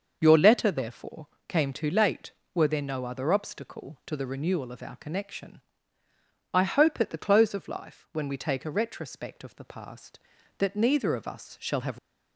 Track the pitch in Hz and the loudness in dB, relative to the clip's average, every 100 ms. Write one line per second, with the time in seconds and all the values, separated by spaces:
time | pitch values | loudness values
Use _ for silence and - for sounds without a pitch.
0 | _ _ 160 156 185 240 214 139 117 - | _ _ 6 8 8 6 2 -2 -6 -8
1 | - - 151 _ - 170 139 139 151 185 | -14 -14 -16 _ -4 -2 -2 -2 0 2
2 | 202 - - _ _ 175 151 147 139 131 | 2 0 -12 _ _ 0 2 2 -2 -6
3 | 123 123 139 202 - - - - - 156 | -6 -4 0 0 -2 -14 -12 -12 -12 -16
4 | - 139 131 135 160 180 123 123 120 127 | -8 -6 -4 -4 -2 -2 -4 -10 -12 -12
5 | 143 175 202 - - - _ _ _ _ | -6 -6 -8 -14 -14 -18 _ _ _ _
6 | _ _ _ _ _ 180 185 - 311 - | _ _ _ _ _ 0 2 4 4 4
7 | - - - 208 226 165 - - - - | -4 -4 4 4 4 0 -8 -10 -10 -20
8 | _ 156 143 139 - 135 160 160 226 - | _ -6 -4 -4 -2 -2 -2 -4 -4 -6
9 | 147 - 120 - 123 - - - 107 117 | -12 -10 -12 -10 -16 -16 -16 -14 -14 -16
10 | - - _ _ _ _ 196 208 240 285 | -20 -20 _ _ _ _ -2 2 2 2
11 | 202 123 113 110 - - - 135 120 117 | 0 -2 -4 -10 -16 -12 -4 -2 -2 -8
12 | _ _ _ | _ _ _